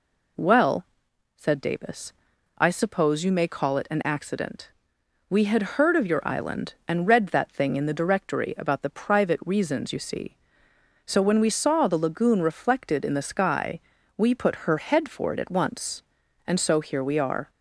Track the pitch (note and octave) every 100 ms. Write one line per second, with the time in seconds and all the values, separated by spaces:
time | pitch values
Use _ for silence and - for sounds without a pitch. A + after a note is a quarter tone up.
0 | _ _ _ - E3 A#3+ D3 - - _
1 | _ _ _ _ - D3 - - - -
2 | - _ _ _ _ _ E3 F3 A3+ -
3 | D3+ D3+ F3+ F#3 E3+ - C#3+ C#3 - D#3
4 | C#3+ D3 - - - - - _ _ _
5 | _ _ _ G3 G3+ A3+ F#3+ - D#4 E4+
6 | F#3+ D#3+ - C3 D2+ C#2 - _ - E3+
7 | F3+ A#3 F#3+ D3 - - C#3 C#3+ D3 D3+
8 | E3+ G3 - C3+ A2+ - D3+ C#3 D3 -
9 | - G#3 G3 D#3 E3+ G3+ E3 B2+ - D3
10 | - - - _ _ _ _ _ _ _
11 | - G3 G3 A3 A3 - D4 D#4+ A#3+ E3
12 | D#3+ D#3+ A#3 G#3 D#3+ - - C4 - D3
13 | C#3+ C#3+ - - F#3 C#3+ - E3+ _ _
14 | _ - A3+ B3 F#3 - - D#3 - D4+
15 | D#4+ - - - - F#3 D#3 - - -
16 | _ _ _ _ - F3+ - D#3 D3+ C#3
17 | C3 D3+ C3 - D3 _